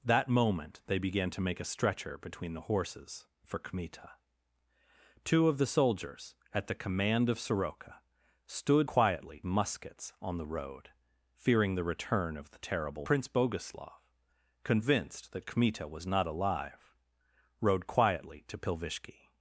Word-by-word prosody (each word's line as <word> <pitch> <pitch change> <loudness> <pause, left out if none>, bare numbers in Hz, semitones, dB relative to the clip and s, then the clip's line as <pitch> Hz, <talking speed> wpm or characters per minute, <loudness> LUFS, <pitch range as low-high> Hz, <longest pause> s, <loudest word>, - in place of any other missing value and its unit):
That 125 +2 +4
moment 105 -11 +2
they 95 - +1
began 95 0 0
to 95 - -5
make 90 -2 -1
a - - -6
stretcher - - -1
between 85 -2 -9
the 80 0 -11
horses - - -3 0.2
for - - -6
Kmita. 90 -3 -9 1.1
Two 160 0 +5
of 150 -3 +3
the 140 - +4
soldiers, 120 - +1 0.2
at - - -1
the - - -3
command 105 +6 +2
of 115 -1 +1
Soroka, 105 -4 -3 0.5
stood 150 +1 +3
quietly 105 - +2
muskets 100 +3 -2
on 90 -2 -5
the 80 -2 -5
road, 70 -4 -8 0.4
fearing 105 - +4
the 90 -1 -1
return 85 -1 -1
of 75 0 -13
the - - -23
terrible 75 -2 -4
Prince 135 -3 +2
Boguslav, 125 -8 -1 0.7
convinced 120 +3 +2
that - - -8
Kmita 115 -8 +1
was 80 +4 -11
not 95 0 +3
alive, 90 +4 -3 0.7
rode 95 -3 +3
quietly - - +2
to - - -9
Pilvishki. 85 -2 -6
95 Hz, 140 wpm, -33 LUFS, 85-120 Hz, 1.1 s, Two